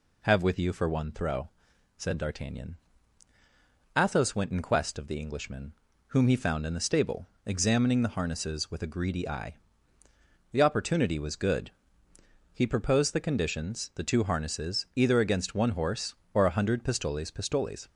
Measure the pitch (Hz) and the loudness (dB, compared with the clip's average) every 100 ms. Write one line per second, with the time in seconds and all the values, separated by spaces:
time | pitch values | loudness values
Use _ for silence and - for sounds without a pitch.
0 | _ _ 113 104 92 90 90 - 82 78 | _ _ 2 4 4 2 -2 0 0 0
1 | 78 - 80 65 - _ _ _ _ _ | -4 -4 -4 -4 -6 _ _ _ _ _
2 | - 80 76 - 69 67 76 85 _ _ | -6 -4 -4 -6 -10 -10 -12 -14 _ _
3 | _ _ - _ _ _ _ _ _ - | _ _ -20 _ _ _ _ _ _ 0
4 | 190 170 131 104 98 90 - 82 - - | 2 4 2 0 -2 -2 2 0 0 -8
5 | 73 76 78 73 - 67 69 - _ _ | -8 -8 -6 -8 -8 -10 -12 -16 _ _
6 | _ 135 123 127 87 78 78 85 - 160 | _ 2 4 2 2 0 -2 -4 0 0
7 | 117 - - _ - 92 95 117 123 123 | 0 -4 -10 _ -6 0 2 4 4 2
8 | 117 95 87 82 80 78 - 82 82 87 | 0 -2 -4 -2 -4 -6 -6 -6 -6 -2
9 | 90 90 - 67 52 - _ _ _ _ | -2 -2 -4 -6 -8 -14 _ _ _ _
10 | _ _ _ _ _ 123 147 117 - 170 | _ _ _ _ _ 4 4 4 0 2
11 | 104 78 76 - 98 69 - _ _ _ | 2 0 -4 0 0 0 -2 _ _ _
12 | _ - _ _ _ - 123 120 - 135 | _ -20 _ _ _ -2 0 0 2 2
13 | 147 160 160 131 80 - 82 113 - - | 2 -2 -2 0 0 -2 -6 -6 -8 -8
14 | - 117 101 82 78 - 80 101 - - | 0 2 2 0 -2 -4 -4 -6 -4 0
15 | 123 123 104 95 87 101 117 87 80 107 | 4 4 4 2 0 0 0 0 -2 -2
16 | - - _ 107 92 107 104 117 120 120 | -8 -12 _ 4 4 4 0 0 -2 -2
17 | 78 73 80 - - 143 110 50 - | -2 -4 -6 -8 -2 -2 -2 -6 -14